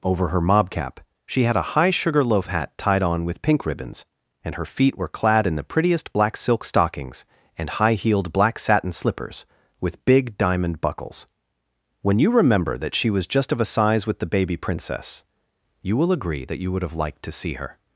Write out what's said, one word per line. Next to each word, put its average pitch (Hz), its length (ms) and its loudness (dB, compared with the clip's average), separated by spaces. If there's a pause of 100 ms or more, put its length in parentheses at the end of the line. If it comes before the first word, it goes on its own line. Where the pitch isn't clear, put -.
Over 90 260 2
her 87 120 2
mob 95 280 4
cap 71 300 -6 (260)
she - 180 0
had 117 120 2
a 87 180 -2
high 175 180 2
sugar 151 320 0
loaf 110 240 2
hat 82 300 -4
tied 98 260 2
on 85 200 0
with 85 180 -6
pink 151 240 0
ribbons, 62 380 -6 (400)
and 82 120 -6
her 82 100 -6
feet - 320 0
were 90 100 -4
clad 110 400 2
in 82 80 0
the 73 80 -4
prettiest 170 480 -2
black 107 240 0
silk - 300 0
stockings 76 580 0 (340)
and 80 120 -4
high 113 240 2
heeled 101 400 0
black 104 240 2
satin 101 340 2
slippers, - 540 -6 (340)
with - 260 -6
big 127 320 4
diamond 90 440 0
buckles. - 460 -6 (760)
When 101 160 2
you 165 140 4
remember 113 480 4
that 76 160 -6
she - 140 0
was 98 180 0
just - 240 0
of 120 100 0
a 110 40 2
size 110 420 0
with 107 120 -4
the - 60 -2
baby 87 320 0
princess, - 680 -8 (580)
you 95 140 -2
will 170 160 0
agree 82 340 -4
that 73 140 -6
you 92 120 -2
would 92 100 -2
have 80 140 -6
liked 78 280 -4
to 82 80 -8
see 80 220 -6
her. 67 240 -10 (180)